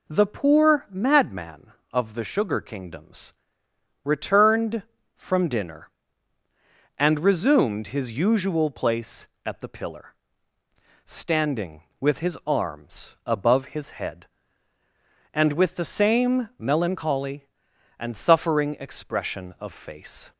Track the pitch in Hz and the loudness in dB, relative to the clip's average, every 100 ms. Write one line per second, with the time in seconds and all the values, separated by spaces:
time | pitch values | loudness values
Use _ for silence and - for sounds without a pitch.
0 | _ 156 208 - 285 302 311 294 - 190 | _ 0 0 2 4 6 6 4 0 -4
1 | 240 294 165 95 85 78 104 _ _ 123 | 2 2 2 -6 -10 -14 -20 _ _ -2
2 | 113 110 110 - 202 123 - 101 92 80 | -2 -6 -4 -2 -2 -2 -4 -10 -10 -12
3 | 80 - - _ _ _ _ _ _ _ | -14 -18 -18 _ _ _ _ _ _ _
4 | 139 147 - 202 214 226 226 214 - _ | -4 -4 2 6 6 4 0 -4 -8 _
5 | _ _ - 185 170 120 87 78 - _ | _ _ -2 0 2 0 -4 -10 -20 _
6 | _ _ _ _ _ _ _ _ _ - | _ _ _ _ _ _ _ _ _ 0
7 | 147 151 180 175 214 294 127 104 107 143 | 2 4 2 2 4 4 4 -2 -4 -4
8 | 127 113 196 220 185 165 156 - 120 117 | -4 -2 0 0 0 0 -2 0 0 0
9 | 113 - - _ - - 127 - 90 78 | -6 -16 -18 _ -10 -8 -12 -8 -10 -10
10 | - _ _ _ _ _ _ _ _ _ | -18 _ _ _ _ _ _ _ _ _
11 | - - - 160 151 120 87 78 _ _ | -16 -14 -2 0 0 -2 -6 -10 _ _
12 | 139 139 175 160 - 135 87 76 76 - | 0 0 -4 -4 -2 0 -2 -6 -14 -16
13 | - _ - 110 117 131 131 151 143 - | -16 _ -4 0 4 2 2 -10 -10 -8
14 | 87 82 - _ _ _ _ _ _ _ | -10 -10 -20 _ _ _ _ _ _ _
15 | _ _ _ 156 156 147 180 - 165 - | _ _ _ 0 0 2 0 0 -6 0
16 | 208 233 247 254 226 _ 113 156 175 185 | 2 2 2 0 -4 _ -2 0 0 -2
17 | 156 135 139 143 _ _ _ _ _ _ | -2 -2 -4 -10 _ _ _ _ _ _
18 | 117 113 - 165 170 151 147 - 131 - | -8 -2 4 4 4 0 0 -6 -10 -10
19 | - 104 95 101 90 90 101 - - 76 | -4 -4 -4 -8 -10 -10 -12 -10 -14 -14
20 | - - - | -14 -16 -16